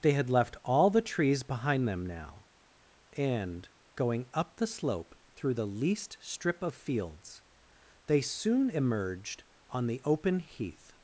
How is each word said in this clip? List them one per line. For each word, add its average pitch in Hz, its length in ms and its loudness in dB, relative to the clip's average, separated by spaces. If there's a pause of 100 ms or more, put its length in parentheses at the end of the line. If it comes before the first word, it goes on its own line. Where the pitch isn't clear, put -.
They 147 120 4
had 139 160 0
left 123 360 2
all 147 240 6
the 220 120 6
trees 139 420 2
behind 131 440 0
them 92 180 -2
now, 82 400 -10 (680)
and, 104 560 -4 (260)
going 120 380 0
up - 240 -4
the 226 100 0
slope 104 480 -4 (200)
through 135 180 -2
the 113 140 -2
least 127 520 -2
strip - 440 -4
of 170 100 -4
fields, 92 680 -6 (640)
they 147 140 4
soon 247 480 0
emerged 107 760 -2 (260)
on 123 180 -2
the 117 160 -4
open 180 360 2
heath. - 540 -10 (100)